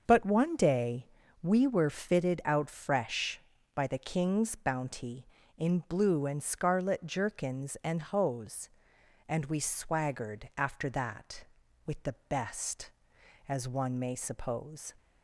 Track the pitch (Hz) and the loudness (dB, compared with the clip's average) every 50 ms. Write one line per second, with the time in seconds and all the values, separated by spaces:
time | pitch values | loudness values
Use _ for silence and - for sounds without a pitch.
0 | _ - 233 226 - 196 208 220 269 330 339 - 196 151 135 123 120 120 120 123 | _ 8 6 6 8 4 4 4 4 4 4 4 4 6 6 4 0 -2 -4 -6
1 | - - - - _ _ _ - - 165 208 240 262 277 240 185 156 147 - - | -8 -14 -20 -20 _ _ _ -6 0 4 4 6 6 6 4 4 2 2 0 -4
2 | - - 180 180 170 180 175 160 - - 151 147 147 - - - - - 143 131 | 0 4 4 4 4 2 0 0 0 2 2 2 2 -2 -8 -10 -2 0 0 0
3 | 113 - - - - - - - _ _ _ _ _ _ _ 147 139 - 135 131 | 0 -2 -4 -4 -4 -4 -6 -10 _ _ _ _ _ _ _ -2 -2 0 -2 -6
4 | - - - 185 180 185 196 214 226 226 - - - 147 131 127 127 131 - - | -6 -4 0 0 2 2 2 2 0 0 -4 -2 -2 -2 -2 0 -4 -6 -8 -8
5 | - 120 120 131 - - _ _ _ _ _ - 156 170 180 180 - _ 170 185 | -10 -10 -10 -12 -16 -20 _ _ _ _ _ -2 0 2 2 0 0 _ 0 2
6 | 208 202 175 147 139 139 143 147 - - - - - 180 180 185 180 190 190 - | 4 4 4 4 2 0 -2 -4 -4 -6 -4 0 2 2 2 2 2 0 -2 -2
7 | - 156 - 185 196 214 - - - 131 131 131 139 139 - - - 156 165 170 | -4 -6 -2 -2 -2 -2 -2 -4 -6 -4 -4 -6 -6 -8 -10 -6 -4 -2 -2 -2
8 | 151 - - 202 196 151 120 120 110 110 - - - - - _ _ _ _ _ | -4 -2 0 2 2 2 0 -4 -10 -12 -12 -12 -14 -14 -18 _ _ _ _ _
9 | _ _ _ _ _ - 156 160 147 139 160 151 - - - - - - 165 160 | _ _ _ _ _ -2 -2 -2 0 0 -2 -2 -2 -2 -4 -6 -4 -2 0 0
10 | 156 147 131 120 117 107 104 104 - - _ - 143 131 - - - 139 117 139 | 0 0 -2 -4 -6 -6 -8 -10 -12 -12 _ -2 -2 -2 -2 -6 -6 -4 -2 -2
11 | 127 113 104 - - _ - - - - - _ _ _ _ _ _ - 147 - | -4 -4 -6 -12 -16 _ -16 -16 -16 -20 -20 _ _ _ _ _ _ -8 -8 -6
12 | - 143 123 _ _ _ 147 135 117 - - - - - - - - - _ _ | -6 -8 -8 _ _ _ -2 -2 -2 -4 -6 -8 -8 -8 -8 -10 -12 -20 _ _
13 | _ _ _ _ - - - - - - 139 135 123 127 123 135 131 127 127 123 | _ _ _ _ -20 -20 -20 -20 -8 -6 -4 -4 -4 -4 -2 -2 -2 -2 -2 -2
14 | 127 123 127 - - - - - - 131 120 117 - 147 156 147 - - - - | -2 -4 -4 -6 -6 -8 -8 -6 -4 -4 -4 -4 -6 -10 -14 -12 -14 -14 -16 -16
15 | _ _ _ _ | _ _ _ _